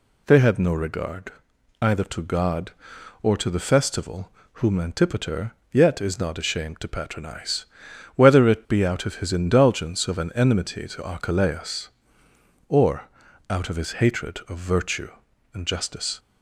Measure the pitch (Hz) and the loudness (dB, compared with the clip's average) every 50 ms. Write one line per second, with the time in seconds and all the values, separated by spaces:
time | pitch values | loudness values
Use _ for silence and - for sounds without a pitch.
0 | _ _ _ _ _ - 143 143 127 120 95 98 90 90 82 78 80 80 - - | _ _ _ _ _ 6 6 8 8 6 4 2 0 0 0 0 -2 -4 -4 -6
1 | - - 85 92 95 - - _ _ _ _ _ _ _ _ _ 113 110 104 95 | -8 -8 -10 -12 -16 -18 -20 _ _ _ _ _ _ _ _ _ 0 0 2 0
2 | 95 - - - 82 82 90 87 90 90 85 82 90 - _ _ - - - - | -2 -4 -6 -8 -6 -2 -2 0 0 0 -2 -4 -6 -10 _ _ -20 -20 -20 -20
3 | - - - _ - 110 104 92 - - 87 87 - - 131 139 - - - - | -20 -20 -16 _ 0 0 0 0 -2 -4 -4 -4 0 2 2 2 2 0 -6 -6
4 | - - - 92 92 - _ _ _ _ _ - - 110 101 90 85 85 - - | -8 -8 -12 -12 -14 -14 _ _ _ _ _ -2 0 0 0 0 -2 -4 0 0
5 | 175 175 - - - - 80 76 98 113 _ _ _ _ - 123 160 165 143 - | 0 0 0 -8 -6 -6 -6 -6 -8 -10 _ _ _ _ 4 4 4 4 2 -2
6 | 101 98 90 - 95 82 80 90 - - - 87 78 78 82 _ - - - 90 | -6 -6 -4 -4 -6 -6 -6 -6 -6 -6 -6 -6 -8 -8 -10 _ -12 -10 -8 -10
7 | 82 - - 87 78 80 - - - - - - - _ _ - - - - - | -10 -12 -12 -14 -14 -14 -14 -14 -8 -8 -8 -8 -8 _ _ -20 -20 -20 -20 -20
8 | - - _ - 127 135 135 139 123 113 110 - - _ 110 101 98 90 90 90 | -20 -10 _ 8 8 10 10 10 6 6 4 2 0 _ 0 2 2 0 -2 -4
9 | - 98 - - 98 87 90 87 90 87 104 127 139 127 - - - 82 87 - | -6 -10 -8 -8 -6 -4 -2 -2 0 4 6 6 6 6 4 0 -8 -8 -6 -6
10 | - - 87 85 82 87 - 120 123 131 117 95 82 - - - - - - - | -6 -4 -4 -4 -6 -6 0 2 2 4 4 2 -2 -4 -10 -12 -12 -12 -12 -12
11 | - - 92 85 - - 85 92 98 85 - 78 - - - - - - _ _ | -10 -10 -10 -8 -4 -2 0 2 2 0 0 -4 -10 -10 -10 -10 -12 -14 _ _
12 | _ _ _ _ _ _ _ _ _ _ _ _ _ _ - 143 123 82 69 71 | _ _ _ _ _ _ _ _ _ _ _ _ _ _ 2 2 4 2 0 -4
13 | - _ _ _ _ - _ _ _ - 101 90 90 - 87 85 80 - - - | -12 _ _ _ _ -20 _ _ _ -6 -4 -4 -4 -4 -6 -6 -6 -6 -2 0
14 | 120 120 117 - - - 87 - - - 95 85 90 90 92 90 87 - - - | 0 0 0 -2 -10 -10 -12 -14 -12 -12 -12 -10 -4 -2 -2 -2 -2 -4 -8 -8
15 | 67 - - _ _ _ _ _ _ _ _ 101 87 - 92 87 - - - - | -10 -14 -18 _ _ _ _ _ _ _ _ -8 -6 -6 -6 -6 -8 -10 -10 -10
16 | - - - - _ _ _ _ | -8 -10 -10 -10 _ _ _ _